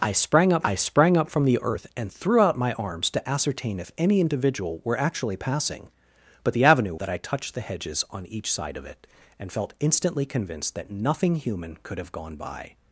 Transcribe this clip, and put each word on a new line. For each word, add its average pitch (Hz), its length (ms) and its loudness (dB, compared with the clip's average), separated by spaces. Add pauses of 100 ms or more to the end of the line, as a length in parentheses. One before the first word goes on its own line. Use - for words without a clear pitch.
I 107 100 -2
sprang 180 380 4
up 165 140 2
I 104 100 0
sprang 170 400 4
up 160 140 2
from 147 160 2
the 123 160 4
earth 113 240 -4 (100)
and 110 160 -6
threw 226 280 2
out 196 180 4
my 123 160 0
arms 90 380 -4
to - 180 -4
ascertain 131 500 -2
if 85 200 -10
any 196 200 4
individual 131 640 0
were 117 160 0
actually 117 380 -2
passing; - 540 -4 (520)
but - 120 0
the 120 100 4
avenue 123 320 6
that 95 100 -6
I 92 80 -4
touched - 380 -8
the 117 80 -6
hedges 82 500 -8
on 95 140 -10
each 107 260 -8
side 76 240 -6
of 69 100 -10
it, 69 220 -18 (320)
and 95 100 -10
felt - 300 -6
instantly 147 460 0
convinced 85 500 -6
that 87 160 -10
nothing 143 440 0
human 87 480 -6
could - 160 -8
have 85 120 -10
gone 80 240 -10
by. 69 400 -12 (160)